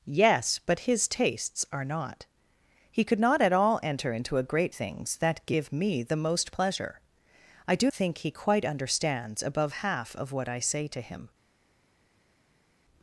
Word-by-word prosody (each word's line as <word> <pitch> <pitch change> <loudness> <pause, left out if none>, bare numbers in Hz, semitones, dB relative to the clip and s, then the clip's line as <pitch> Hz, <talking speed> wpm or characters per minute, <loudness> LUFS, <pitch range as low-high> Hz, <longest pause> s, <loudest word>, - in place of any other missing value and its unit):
"Yes, 205 +10 +5
but 175 -1 +2
his 240 -3 +3
tastes 245 -1 0
are 140 -1 -5
not. 155 +4 -6 0.6
He 225 - +2
could 220 +1 +1
not 245 +6 +5
at 195 -4 +6
all 210 +4 +5
enter 140 -4 -2
into 125 +5 -3
a 130 - +2
great 155 +7 0
things - - -5
that 165 -1 0
give 155 -3 -2
me 180 - 0
the 155 +7 -2
most 160 +2 0
pleasure. 190 +1 -2 0.7
I 180 - +4
do 245 +8 +3
think 185 - -2
he 160 - -4
quite 210 +6 +1
understands 135 -5 -1
above 150 +1 -1
half 185 - -4
of 135 0 -8
what 130 -2 -4
I 120 0 -5
say 150 +5 0
to 130 -3 -8
him." 110 - -14
160 Hz, 165 wpm, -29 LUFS, 135-195 Hz, 0.7 s, at